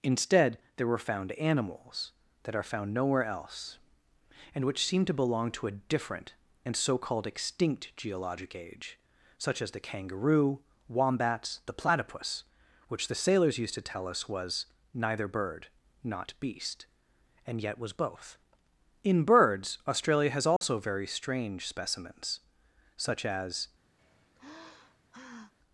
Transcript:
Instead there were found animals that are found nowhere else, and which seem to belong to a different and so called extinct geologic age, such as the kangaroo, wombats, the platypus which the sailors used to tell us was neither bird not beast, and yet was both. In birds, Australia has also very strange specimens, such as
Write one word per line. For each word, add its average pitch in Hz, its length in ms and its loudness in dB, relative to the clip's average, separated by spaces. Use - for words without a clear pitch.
Instead 131 540 4
there 127 100 0
were 117 100 2
found 98 360 -4
animals 143 760 -2
that 113 120 -4
are 104 80 2
found 104 300 -4
nowhere 131 300 4
else, - 540 -8
and 135 100 0
which 139 200 0
seem 185 200 4
to 180 80 0
belong 120 380 2
to - 160 -4
a 101 40 0
different - 640 -4
and 120 100 -2
so 131 220 2
called 113 300 -2
extinct - 680 -2
geologic 92 600 -6
age, - 440 -14
such - 240 -2
as 113 100 -2
the 104 80 -10
kangaroo, 135 800 2
wombats, 120 800 2
the - 80 -10
platypus - 680 -2
which - 180 -4
the 120 80 -4
sailors 180 420 4
used 117 160 -2
to 107 80 -6
tell 95 240 -8
us 90 220 -6
was 92 380 -4
neither 110 320 -2
bird 95 420 -4
not 101 360 -6
beast, - 480 -8
and 117 140 -4
yet 107 160 -4
was 113 160 -8
both. - 440 -6
In 180 200 4
birds, 139 540 6
Australia 147 440 2
has 135 160 0
also 123 300 2
very 98 300 -2
strange 113 600 -6
specimens, - 720 -6
such - 260 -2
as 95 460 -2